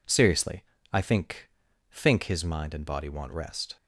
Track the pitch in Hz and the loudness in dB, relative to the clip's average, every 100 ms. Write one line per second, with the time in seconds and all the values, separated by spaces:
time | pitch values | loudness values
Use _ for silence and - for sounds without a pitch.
0 | - - 110 82 - - _ _ _ 98 | 0 6 6 4 -2 -8 _ _ _ -2
1 | - 107 85 - - _ _ _ _ - | 2 0 0 -12 -16 _ _ _ _ 2
2 | 151 110 - 87 87 78 76 76 73 71 | 4 4 2 -2 -2 -4 -4 -8 -6 -6
3 | 71 73 69 82 76 - - - | -6 -8 -8 -10 -10 -10 -10 -12